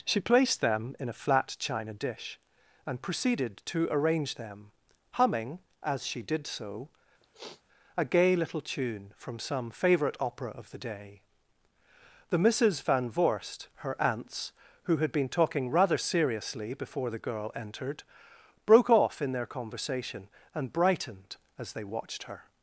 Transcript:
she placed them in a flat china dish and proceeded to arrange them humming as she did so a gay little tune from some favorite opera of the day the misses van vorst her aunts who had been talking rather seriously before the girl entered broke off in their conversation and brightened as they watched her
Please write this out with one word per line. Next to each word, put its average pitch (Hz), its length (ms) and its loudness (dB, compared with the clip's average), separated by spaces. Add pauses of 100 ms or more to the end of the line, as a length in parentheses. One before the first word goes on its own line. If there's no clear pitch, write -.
she - 140 0
placed 247 420 4
them 113 380 0
in 123 100 -4
a 113 100 -10
flat 135 400 2
china 110 340 -4
dish - 460 -6 (460)
and 131 160 -6
proceeded 170 640 -2
to 165 260 0
arrange 151 440 0
them 104 360 -12 (400)
humming 156 480 0 (240)
as 139 220 -2
she - 160 -6
did 151 260 -2
so 107 420 -8 (1080)
a 170 80 2
gay 180 300 6
little 165 260 -2
tune 110 560 -6
from 117 220 -10
some 120 320 -4
favorite 156 480 2
opera 123 320 -4
of - 200 -14
the - 60 -12
day 101 440 -10 (1080)
the 170 80 2
misses 208 440 4
van 127 280 2
vorst 120 580 0 (100)
her 135 240 -6
aunts - 500 -2 (320)
who 165 140 2
had 147 140 0
been 139 180 0
talking 143 420 0
rather 170 260 4
seriously 117 760 -2
before 123 360 -6
the 107 100 -6
girl 110 360 -6
entered 127 480 -8 (640)
broke 233 240 10
off 160 320 6
in 131 100 -2
their 123 140 -2
conversation 120 840 -6 (280)
and 135 180 -4
brightened 165 640 0 (200)
as 123 160 -10
they 110 100 -8
watched 107 400 -8
her 101 200 -12 (180)